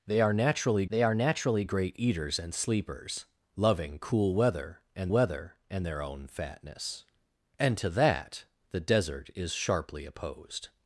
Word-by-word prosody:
They 105 Hz, +2 st, +3 dB
are 105 Hz, -2 st, +6 dB
naturally 115 Hz, -4 st, +3 dB
they 115 Hz, +1 st, +2 dB
are 110 Hz, -2 st, +5 dB
naturally 120 Hz, -4 st, +2 dB
great 95 Hz, -1 st, -2 dB
eaters 80 Hz, -12 st, +1 dB
and 85 Hz, 0 st, -8 dB
sleepers, 110 Hz, -4 st, -2 dB, 0.3 s
loving 85 Hz, -9 st, +2 dB
cool 105 Hz, -6 st, +2 dB
weather 120 Hz, +2 st, +1 dB, 0.2 s
and 95 Hz, -1 st, -4 dB
weather 120 Hz, +2 st, +2 dB, 0.2 s
and 95 Hz, -2 st, -4 dB
their 75 Hz, -4 st, -4 dB
own 70 Hz, -1 st, -8 dB
fatness; 65 Hz, -, -8 dB, 0.6 s
and 135 Hz, -5 st, +4 dB
to 100 Hz, -1 st, -2 dB
that -, -, +2 dB, 0.2 s
the 95 Hz, -, -3 dB
desert 80 Hz, -7 st, +1 dB
is 90 Hz, -3 st, -5 dB
sharply -, -, -1 dB
opposed. -, -, -9 dB
100 Hz, 150 wpm, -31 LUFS, 85-115 Hz, 0.6 s, are